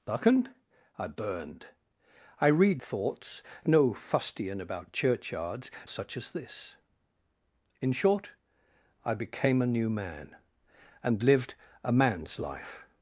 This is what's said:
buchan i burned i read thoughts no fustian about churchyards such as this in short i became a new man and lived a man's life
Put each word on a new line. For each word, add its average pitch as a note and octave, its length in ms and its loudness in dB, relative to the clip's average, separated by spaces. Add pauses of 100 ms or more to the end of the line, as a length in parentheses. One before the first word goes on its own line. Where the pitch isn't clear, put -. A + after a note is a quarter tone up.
buchan A#3 440 2 (480)
i F#2+ 100 -4
burned D#2 600 -8 (720)
i D3 80 4
read D#3+ 340 4
thoughts - 640 -6 (220)
no D3+ 280 6
fustian G2 680 -4
about F2 320 -8
churchyards A2+ 800 -2 (200)
such - 260 -10
as B2 160 -10
this - 440 -12 (1040)
in C3 100 2
short G3 420 2 (720)
i A2+ 100 -2
became B2+ 480 0
a B2 40 2
new A#2 240 0
man F2+ 460 -8 (680)
and A2+ 220 0
lived C3 320 4 (280)
a B2 80 0
man's A2+ 480 2
life - 460 -8 (160)